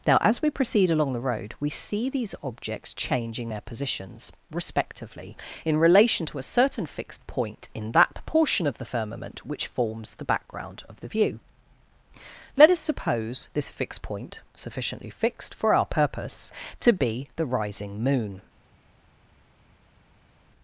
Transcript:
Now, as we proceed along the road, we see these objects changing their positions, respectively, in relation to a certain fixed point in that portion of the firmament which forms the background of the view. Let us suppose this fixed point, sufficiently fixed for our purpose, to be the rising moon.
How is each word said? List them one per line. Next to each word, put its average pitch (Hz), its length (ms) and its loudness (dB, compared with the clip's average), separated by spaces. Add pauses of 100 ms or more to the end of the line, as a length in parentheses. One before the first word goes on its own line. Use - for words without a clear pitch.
Now, 135 140 6
as - 200 4
we 302 80 2
proceed 214 400 2
along 151 240 2
the 123 60 -2
road, 117 400 -4
we 147 100 -2
see 220 400 0
these 254 240 -4 (100)
objects - 500 -8
changing 117 580 -4
their 110 140 -6
positions, 113 680 -4 (220)
respectively, - 840 -4 (280)
in 156 140 2
relation 175 500 6
to - 100 -8
a 135 80 -4
certain 240 400 2
fixed - 400 -10
point 110 480 -6
in 110 180 -6
that - 340 2
portion 302 400 2
of 135 120 0
the - 80 -8
firmament 107 600 -6
which - 220 -6
forms 110 480 -4
the - 100 -10
background 92 640 -6
of - 120 -18
the 117 80 -12
view. 165 320 0 (1160)
Let 302 140 10
us 359 100 6
suppose 120 760 -2
this 147 160 2
fixed - 320 -4
point, 107 400 -8 (140)
sufficiently - 540 -6
fixed - 440 -2
for 214 200 2
our 120 120 4
purpose, - 680 0 (280)
to 233 140 6
be 127 420 -2
the - 100 -2
rising 104 560 -2
moon. 117 420 0 (2250)